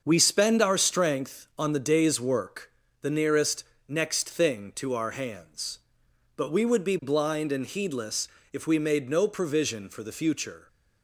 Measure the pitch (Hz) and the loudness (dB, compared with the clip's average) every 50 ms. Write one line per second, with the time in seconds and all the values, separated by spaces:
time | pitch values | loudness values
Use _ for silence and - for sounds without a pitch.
0 | _ 147 165 165 - - - - 202 226 226 220 214 190 190 175 - - - 185 | _ 4 4 6 4 4 4 4 4 4 4 4 4 4 4 2 2 2 2 2
1 | 180 160 143 135 135 - - - - _ _ - 156 151 151 143 120 151 151 160 | 2 2 2 -2 -4 -8 -12 -18 -20 _ _ -4 -2 0 0 0 2 2 4 4
2 | 160 160 135 107 120 131 131 110 92 - - - - _ _ _ _ _ _ _ | 4 4 2 0 0 0 0 0 -2 -4 -12 -18 -20 _ _ _ _ _ _ _
3 | - 139 151 156 156 156 151 151 147 - - - - _ _ _ _ - 139 160 | -6 -4 -2 0 0 2 2 2 2 0 -2 -6 -10 _ _ _ _ -6 -4 -2
4 | 156 156 - - - - - - 170 156 123 104 101 95 - - 135 135 123 117 | -2 -2 -2 -4 -4 -6 0 2 2 2 2 -4 -10 -14 -10 -8 -6 -4 -4 -2
5 | 113 110 - 131 135 120 104 90 85 80 _ - - - - - _ _ _ _ | -4 -4 -4 -6 -8 -8 -8 -12 -18 _ _ -10 -10 -10 -10 -12 _ _ _ _
6 | _ _ _ _ _ _ _ - 147 143 151 202 226 233 240 220 165 196 190 170 | _ _ _ _ _ _ _ -6 -4 0 2 2 2 4 2 2 2 0 -2 -2
7 | 135 135 143 151 147 151 156 151 156 151 139 135 127 - - 196 202 185 139 120 | 0 0 0 2 2 0 -2 -2 -2 -2 -2 -4 -4 -6 -4 -4 -4 -2 -4 -4
8 | 110 107 - - - - - _ _ _ - - - 160 160 156 151 156 151 147 | -6 -4 -6 -6 -6 -8 -12 _ _ _ -10 -6 0 2 2 2 4 2 2 0
9 | 131 120 147 170 202 208 208 - 185 151 139 156 156 - 113 107 98 95 - - | 0 0 2 2 2 2 0 -4 -4 0 2 0 0 0 -4 -6 -10 -12 -12 -10
10 | 107 107 104 - 160 160 147 - - 107 87 82 - _ _ _ _ _ _ _ | -10 -10 -6 -2 0 0 0 0 -6 -10 -10 -16 -20 _ _ _ _ _ _ _